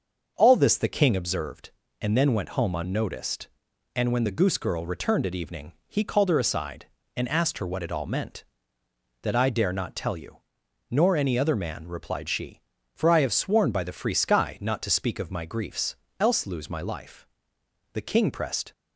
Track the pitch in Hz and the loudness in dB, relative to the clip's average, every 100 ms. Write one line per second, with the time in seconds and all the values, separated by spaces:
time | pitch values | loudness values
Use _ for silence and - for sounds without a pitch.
0 | _ _ _ - 226 240 131 - 113 - | _ _ _ 6 8 8 6 4 -2 2
1 | 139 95 87 90 76 67 - _ _ _ | 4 4 0 -4 -4 -8 -20 _ _ _
2 | 104 113 143 110 87 - 107 85 90 98 | 0 4 4 2 0 0 0 0 -2 -2
3 | 107 69 - - - _ _ _ _ - | -2 -4 -8 -8 -12 _ _ _ _ -2
4 | 123 120 110 95 190 - 110 85 85 90 | 0 2 0 2 2 2 -2 -2 -2 -2
5 | - 208 98 90 80 80 73 _ _ - | 0 0 0 -2 -6 -8 -12 _ _ -4
6 | 214 208 190 156 120 92 73 64 - _ | 0 2 4 2 2 -2 -6 -10 -18 _
7 | _ - 123 156 170 - 92 90 82 80 | _ -6 -2 0 -2 -4 -4 -4 -4 -4
8 | 73 139 127 - _ _ _ _ _ _ | -4 -6 -6 -12 _ _ _ _ _ _
9 | _ _ 110 113 135 117 95 95 90 - | _ _ -2 2 2 2 0 0 -6 -6
10 | 127 87 62 - _ _ _ _ _ 127 | -4 -4 -8 -18 _ _ _ _ _ 2
11 | 180 170 139 123 151 117 85 80 82 85 | 4 4 2 2 2 0 -2 -6 -8 -10
12 | - 80 78 - 80 - _ _ _ - | -6 -6 -4 -6 -8 -12 _ _ _ 0
13 | 160 165 131 - - 220 170 95 87 - | 4 4 2 -2 2 2 4 0 -4 -4
14 | 113 92 - 208 85 - 104 110 - - | -2 -2 2 2 2 -4 -4 -4 -2 -2
15 | 123 - 85 90 82 113 90 - - - | -2 -4 -6 -6 -4 -6 -6 -6 -8 -8
16 | _ _ 220 233 - 85 - 82 90 82 | _ _ 0 2 -4 -6 -4 -6 -4 -8
17 | - - _ _ _ _ _ _ _ 110 | -10 -20 _ _ _ _ _ _ _ -8
18 | - 226 185 - 67 - - _ _ | -2 0 0 -2 -6 -6 -8 _ _